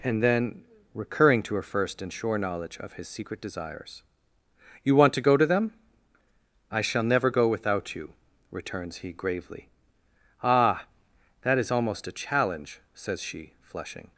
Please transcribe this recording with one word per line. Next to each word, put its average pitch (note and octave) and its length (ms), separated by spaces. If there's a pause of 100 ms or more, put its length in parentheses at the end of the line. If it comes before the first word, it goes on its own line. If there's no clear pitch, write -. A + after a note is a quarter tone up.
And A2+ 200
then, A#2+ 380 (320)
recurring A#2+ 500
to - 120
her G2 60
first - 400
and F#2 100
sure A2 260
knowledge F2+ 400
of - 160
his F2+ 140
secret - 320
desires, E2 600 (840)
"you C3+ 120
want C#3 180
to B2+ 140
go C#3 100
to D3+ 80
them?" G3 280 (960)
"I A2 100
shall A2+ 220
never B2+ 260
go A#2+ 220
without G#2 460
you," D#2 180 (360)
returns F2+ 480
he F#2 140
gravely. F2+ 580 (720)
"Ah! B2 440 (560)
that C3 180
is A#2 120
almost A#2 360
a - 140
challenge," F#2+ 580 (140)
says - 280
she, D#2 400
flushing. - 460 (100)